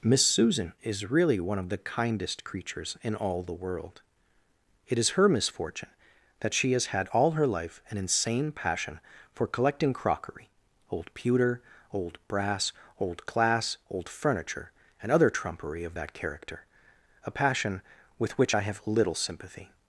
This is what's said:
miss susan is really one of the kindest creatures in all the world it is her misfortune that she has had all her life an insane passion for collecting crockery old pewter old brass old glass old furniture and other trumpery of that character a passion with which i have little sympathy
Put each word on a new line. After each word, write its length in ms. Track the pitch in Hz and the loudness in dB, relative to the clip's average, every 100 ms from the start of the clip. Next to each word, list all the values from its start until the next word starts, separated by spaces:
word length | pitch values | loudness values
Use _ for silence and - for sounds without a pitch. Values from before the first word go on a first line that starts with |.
miss 220 | 113 135 | 6 4
susan 480 | - - 226 165 87 - | 4 4 4 2 -4 -8
is 300 | 113 98 101 | -8 -6 0
really 280 | 147 175 104 | 2 4 2
one 200 | 87 101 | 0 -4
of 100 | 90 | -4
the 80 | 101 | -6
kindest 680 | - - 117 110 90 - | -6 -2 -2 -2 -4 -8
creatures 540 | - 98 - - 80 - | -8 -10 -8 -10 -10 -8
in 100 | 117 | -6
all 300 | 107 101 90 | -4 -2 -4
the 100 | 87 | -6
world 480 | 85 92 90 92 - _ _ _ _ _ _ _ _ - | -8 -6 -6 -8 -16 _ _ _ _ _ _ _ _ -2
it 100 | 117 | 0
is 120 | 113 | 2
her 200 | - 202 | 4 6
misfortune 600 | 127 - - 80 - - _ _ _ _ _ | 4 0 -4 -8 -8 -14 _ _ _ _ _
that 160 | 110 | -2
she 160 | - 131 | 0 2
has 160 | 127 - | 0 0
had 200 | 98 92 | -2 2
all 200 | 113 151 | 4 4
her 140 | 156 | 4
life 360 | 143 90 85 - - | 2 0 -6 -12 -8
an 80 | 101 | -6
insane 560 | 95 - 113 117 151 | -2 0 0 0 -2
passion 480 | - 90 85 - - - - - | -2 -2 -2 -6 -10 -18 -20 -20
for 100 | - | -4
collecting 460 | 113 - 135 143 143 | -2 2 2 4 0
crockery 560 | 127 104 76 - - - _ _ _ _ | 2 0 0 -4 -14 -20 _ _ _ _
old 240 | 87 - | -6 -6
pewter 460 | - 123 123 123 123 - - _ | -4 2 4 4 0 -10 -20 _
old 260 | 101 87 - _ | -6 -6 -10 _
brass 420 | 101 101 98 - - - _ | -2 0 0 -4 -6 -20 _
old 280 | 95 85 | -4 -4
glass 500 | - 117 113 117 - - _ | -4 2 4 4 0 -8 _
old 160 | 92 85 | -8 -8
furniture 640 | - 151 104 73 - - _ _ _ | -2 0 0 -4 -10 -12 _ _ _
and 80 | 107 | 2
other 180 | 160 135 | 6 6
trumpery 540 | - 90 87 73 80 | 4 -6 -6 -8 -6
of 140 | 85 85 | -6 -6
that 180 | 78 | -8
character 540 | - 80 73 - 87 _ _ _ _ _ _ | -6 -8 -8 -12 -14 _ _ _ _ _ _
a 80 | - | -10
passion 500 | - 143 127 107 92 _ - _ _ | 0 0 2 -2 -4 _ -20 _ _
with 180 | 110 - | -2 2
which 160 | 127 | 4
i 120 | 107 | 4
have 180 | 104 101 | 0 -6
little 300 | - 110 95 | 0 2 2
sympathy 540 | 82 - 85 90 - 92 _ | 0 -6 -6 -14 -16 -18 _